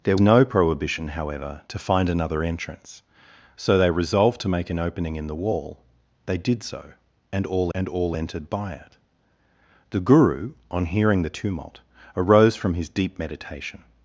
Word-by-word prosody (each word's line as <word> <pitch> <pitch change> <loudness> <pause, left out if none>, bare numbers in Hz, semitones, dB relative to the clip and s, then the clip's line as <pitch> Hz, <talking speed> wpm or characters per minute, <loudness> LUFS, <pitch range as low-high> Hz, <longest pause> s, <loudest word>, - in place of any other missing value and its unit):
There 95 -1 +3
no 110 +5 +8
prohibition, 80 - 0
however, 75 -2 -8
to - - -8
find 95 -1 +1
another 80 -2 -2
entrance, 85 0 -8 0.5
so 95 - +3
they 90 -2 +5
resolved 100 +8 +2
to 105 - -4
make 90 -1 -2
an 85 -2 -3
opening 85 -2 -4
in 75 0 -8
the 75 - -7
wall. 95 -5 -4 0.4
They 95 - -2
did 115 +7 -2
so, - - -11 0.4
and 95 0 -2
all 90 -2 -2
and 95 0 -3
all 90 -2 -3
entered 80 -1 -7
by 105 -3 -5
it. - - -18 0.9
The - - -2
Guru, - - +5
on 90 0 -3
hearing 105 +1 +2
the 80 - -6
tumult, 95 -9 -7 0.3
arose 105 +4 +6
from 100 -5 -2
his 85 -2 -6
deep 95 -2 -3
meditation. 80 -2 -10
90 Hz, 165 wpm, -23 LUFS, 80-100 Hz, 0.9 s, no